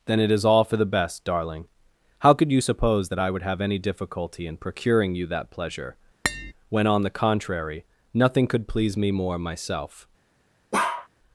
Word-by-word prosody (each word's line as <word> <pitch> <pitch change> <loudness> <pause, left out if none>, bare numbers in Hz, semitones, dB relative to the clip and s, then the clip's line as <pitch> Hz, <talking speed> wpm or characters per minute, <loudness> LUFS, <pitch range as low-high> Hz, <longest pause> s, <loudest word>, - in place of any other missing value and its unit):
"Then 110 -1 +2
it 110 -1 +3
is 105 0 +3
all 110 0 +8
for 110 +1 -2
the 110 - +3
best, 95 - -1
darling. 80 -2 -3 0.5
How 145 +1 +9
could 150 +1 +2
you 130 -1 +5
suppose 115 -6 +1
that 90 +1 -6
I 95 0 +1
would 95 -1 -5
have 95 +1 -3
any 100 0 0
difficulty 90 -3 -6
in 80 -1 -10
procuring 100 +1 +1
you 90 0 -4
that - - -5
pleasure, - - -8 0.7
when 110 -1 +2
on 105 -1 +3
the 100 - -1
contrary, 90 -8 -2 0.3
nothing 125 +2 +4
could 120 -4 -2
please 110 -1 -1
me 100 -1 +1
more 90 -2 -2
myself? 85 0 -7
100 Hz, 175 wpm, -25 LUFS, 90-110 Hz, 0.7 s, How